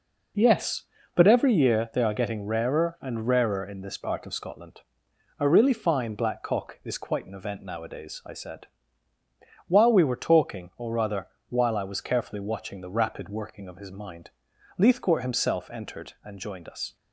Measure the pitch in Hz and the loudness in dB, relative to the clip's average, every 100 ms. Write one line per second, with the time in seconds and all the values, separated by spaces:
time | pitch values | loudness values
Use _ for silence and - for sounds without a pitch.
0 | _ _ _ - 240 165 - - _ _ | _ _ _ 2 4 4 0 -10 _ _
1 | _ - 175 233 269 202 131 110 113 127 | _ 6 6 8 4 4 4 4 0 0
2 | 113 104 110 110 101 110 120 147 170 - | 0 0 -2 -2 -2 0 0 0 -2 -4
3 | 135 117 113 123 113 98 98 98 95 - | -6 -4 0 2 2 0 -4 -8 -8 -8
4 | 113 90 98 - - - 85 - _ _ | -4 -4 -6 -10 -10 -12 -16 -18 _ _
5 | _ _ _ _ 143 175 262 247 175 143 | _ _ _ _ 4 6 6 2 0 0
6 | 117 107 113 - - 113 - - 113 - | -2 -2 -2 -2 -4 -4 -4 -14 -10 -10
7 | - 147 95 98 104 101 95 85 82 73 | -6 -6 -6 -10 -8 -8 -8 -10 -10 -12
8 | 78 - - 82 - 80 - _ _ _ | -12 -14 -14 -12 -12 -14 -18 _ _ _
9 | _ _ _ _ _ - _ 185 233 214 | _ _ _ _ _ -20 _ 4 6 6
10 | 143 123 - 165 147 98 87 - 120 113 | 4 0 4 4 4 -8 -12 -10 -4 -2
11 | 107 101 - _ _ 120 120 110 98 98 | 0 -2 -6 _ _ 0 0 0 -4 -8
12 | - 123 - 107 101 110 - 98 90 104 | -2 -2 -2 -8 -4 -6 -8 -12 -6 -2
13 | 110 - 98 107 - - 95 87 101 98 | -2 -2 -8 -8 -8 -12 -14 -12 -14 -12
14 | 101 85 - _ _ _ _ - 220 240 | -12 -12 -18 _ _ _ _ 2 4 4
15 | - 147 123 117 - 92 - 117 101 95 | 2 2 0 -2 -2 -2 -4 -10 -10 -10
16 | - _ 104 101 107 95 82 - - _ | -14 _ -16 -10 -10 -10 -12 -12 -12 _
17 | _ | _